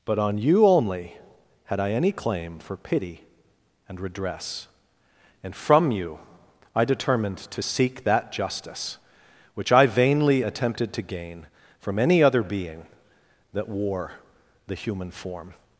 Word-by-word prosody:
But 110 -1 -1
on 105 0 0
you 165 - +6
only 95 - +3 0.5
had 100 - -4
I 100 +1 -1
any 170 - +2
claim 85 - -6
for 95 - -10
pity 90 -2 -5 0.6
and 95 -2 -13
redress, 95 0 -7 0.8
and 95 0 -10
from 150 +3 +5
you 85 -8 -5 0.6
I 115 +1 +4
determined 120 -7 0
to - - -6
seek 130 0 -1
that - - +1
justice - - -6 0.6
which - - -4
I 130 +2 +9
vainly 135 +2 +4
attempted 120 -3 -3
to - - -5
gain 85 -3 -11 0.3
from 100 0 -6
any 170 +9 +5
other 130 -5 +6
being 85 -6 -7 0.7
that 105 +3 -5
wore 100 -4 -4 0.6
the - - -6
human 95 -6 -7
form. 90 0 -12
105 Hz, 135 wpm, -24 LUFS, 90-125 Hz, 0.8 s, I